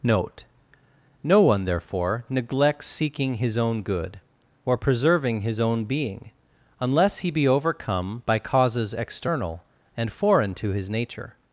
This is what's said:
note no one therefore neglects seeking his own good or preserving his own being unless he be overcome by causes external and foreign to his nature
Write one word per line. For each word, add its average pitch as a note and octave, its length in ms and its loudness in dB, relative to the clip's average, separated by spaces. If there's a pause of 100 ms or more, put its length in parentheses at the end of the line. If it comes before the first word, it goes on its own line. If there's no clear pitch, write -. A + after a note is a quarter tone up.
note G#2+ 420 0 (800)
no F#3+ 160 6
one G#2 240 6
therefore F2+ 640 -2
neglects C3 580 0
seeking C#3 480 -4
his A2+ 220 -2
own A#2 260 0
good F2+ 380 -4 (440)
or B2+ 120 2
preserving C3 680 2
his A2 180 -2
own A2+ 280 0
being A2+ 440 -6 (520)
unless D3 380 2
he F3 120 -2
be D3 160 0
overcome A#2+ 800 0
by A2 140 0
causes A#2+ 520 0
external A2 720 -6 (320)
and A#2 160 -4
foreign D3 420 2
to G#2 160 -4
his F#2+ 200 -2
nature A2 440 -6 (200)